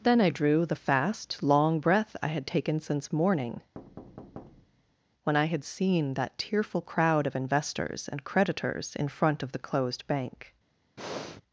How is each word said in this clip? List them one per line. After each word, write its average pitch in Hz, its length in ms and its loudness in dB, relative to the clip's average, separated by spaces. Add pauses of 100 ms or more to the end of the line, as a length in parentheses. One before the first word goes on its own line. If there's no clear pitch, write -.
Then 240 160 6
I 185 120 6
drew 151 340 4
the 151 100 -2
fast 143 680 0
long 151 360 4
breath 185 420 2
I 147 60 -4
had 156 180 -4
taken 156 340 0
since 147 320 -4
morning, 156 480 0 (1600)
when 147 120 0
I 147 100 4
had 160 200 -4
seen 170 480 0
that 135 240 -4
tearful 208 420 -2
crowd 160 480 2
of 135 80 -2
investors 131 760 -4
and - 160 -10
creditors - 680 -2
in 147 140 -2
front 151 340 0
of 131 80 -6
the - 80 -10
closed 131 480 -2
bank. - 480 -6 (1000)